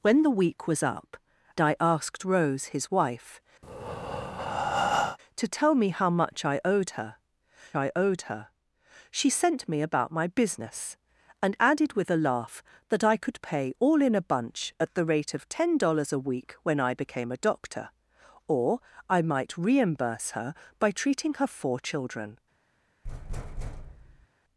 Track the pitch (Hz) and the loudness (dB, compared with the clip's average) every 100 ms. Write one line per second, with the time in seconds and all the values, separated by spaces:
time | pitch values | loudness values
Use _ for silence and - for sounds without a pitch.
0 | 208 269 311 208 175 - - 156 143 110 | 6 6 6 4 2 0 -2 0 0 -2
1 | - - _ _ _ - 151 - 170 160 | -12 -20 _ _ _ 2 2 4 2 2
2 | - - 185 185 151 135 - 147 - 190 | -2 -6 0 2 2 0 -4 -6 0 2
3 | 143 117 - - _ _ - - - - | 2 -2 -14 -20 _ _ -18 -14 -10 -10
4 | - - - - - - - - - - | -8 -8 -8 -10 -6 -4 -2 0 2 2
5 | - - - - 220 - 302 285 202 165 | 0 -6 -16 -6 -4 2 2 4 2 2
6 | 185 175 165 - 156 139 180 202 185 - | 2 2 0 0 -2 0 0 0 0 -6
7 | 110 - _ _ _ _ - 147 135 - | -10 -12 _ _ _ _ -6 -2 -2 0
8 | 196 180 - 107 104 _ _ _ _ - | 0 0 -6 -10 -10 _ _ _ _ -20
9 | - - 277 - 349 285 - 165 156 139 | -10 0 0 4 2 0 -2 -2 0 0
10 | - 165 170 - 220 - 113 - - - | 0 -2 0 2 0 -2 -10 -10 -12 -14
11 | _ _ _ _ 196 202 240 302 302 214 | _ _ _ _ -2 4 4 4 0 0
12 | 180 165 147 123 113 - _ - _ 214 | 0 2 2 0 -4 -14 _ -20 _ 2
13 | 214 220 - - - 147 135 - 262 311 | 4 2 -2 -8 -6 -4 -4 2 4 4
14 | 269 208 - 135 117 - - _ 160 - | 4 2 2 -2 -2 -8 -12 _ -2 0
15 | 165 156 147 139 - - 339 311 170 156 | 2 0 0 -8 -8 -2 2 4 4 2
16 | 143 139 135 127 - - - 147 127 127 | 0 -2 -2 -4 -6 -6 -2 2 0 -2
17 | 139 131 120 127 214 - - - 110 _ | -6 -6 -6 0 0 0 -8 -12 -12 _
18 | _ _ - - - 143 123 240 _ - | _ _ -20 -20 -2 2 2 0 _ -20
19 | - 180 165 139 - - 180 277 208 147 | 0 2 2 0 -2 -4 2 4 2 0
20 | 120 113 - 110 120 - - _ 214 196 | -2 -2 -6 -6 -8 -10 -20 _ 0 0
21 | 277 269 320 277 269 - 139 123 - 156 | -2 -2 -4 -2 -4 -2 -2 -2 -4 -6
22 | 127 120 104 113 _ _ _ _ _ _ | -6 -8 -10 -14 _ _ _ _ _ _
23 | - - - - - - - - - - | -12 -12 -8 -10 -8 -10 -10 -10 -16 -20
24 | - - _ _ _ | -20 -20 _ _ _